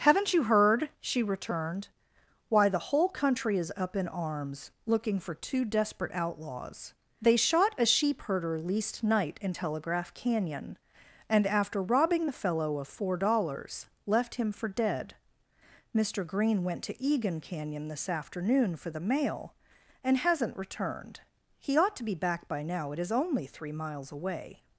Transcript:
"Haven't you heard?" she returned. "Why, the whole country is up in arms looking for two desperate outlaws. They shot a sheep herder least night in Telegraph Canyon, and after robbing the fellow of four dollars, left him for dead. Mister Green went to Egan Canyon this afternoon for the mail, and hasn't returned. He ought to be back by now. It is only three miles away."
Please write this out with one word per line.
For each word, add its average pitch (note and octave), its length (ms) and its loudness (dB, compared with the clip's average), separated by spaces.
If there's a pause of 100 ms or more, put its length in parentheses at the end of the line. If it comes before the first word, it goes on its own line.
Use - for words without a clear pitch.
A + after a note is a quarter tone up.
"Haven't F#4 320 6
you D#4+ 120 4
heard?" G#3+ 440 6 (100)
she - 220 -2
returned. F#3+ 680 -4 (600)
"Why, G3+ 200 6
the F3 200 -2
whole D#4 180 4
country B3+ 520 2
is E3 180 -2
up F#3 180 -4
in F#3 120 0
arms D3 640 -6 (160)
looking A3 320 0
for E3+ 160 -6
two - 280 -2
desperate G#3+ 480 -2
outlaws. D#3+ 840 -6 (260)
They A#3 160 6
shot F#4 400 4
a A#3+ 80 4
sheep - 380 2
herder E3 360 -2
least F#3 440 -2
night G#3 400 2
in F#3 100 -2
Telegraph E3 640 -4
Canyon, F3+ 640 -2 (500)
and G#3 180 4
after G3+ 380 0
robbing D#4 440 2
the D#4 140 -4
fellow D#3 380 0
of C#3 100 -4
four F#3 300 -2
dollars, F#3+ 680 -2 (180)
left A3+ 300 0
him A3 180 0
for - 160 -4
dead. F#3+ 460 -2 (800)
Mister G#3+ 300 0
Green G3+ 380 0
went F3 220 -4
to - 180 -8
Egan G#3 380 0
Canyon D3+ 480 -6
this D3+ 180 -8
afternoon F#3 680 0
for - 140 -8
the D#3 100 -6
mail, G#3 540 -2 (500)
and C4 140 4
hasn't E4 400 0
returned. - 640 -6 (360)
He C#4 200 0
ought G4 180 4
to - 80 -8
be G#3 120 -2
back E3+ 340 -2
by D3 140 -4
now. D#3+ 280 -4
It D3 80 -4
is F3 140 -2
only B3+ 340 0
three D3+ 240 -10
miles D3+ 400 -6
away." D#3 540 -8 (140)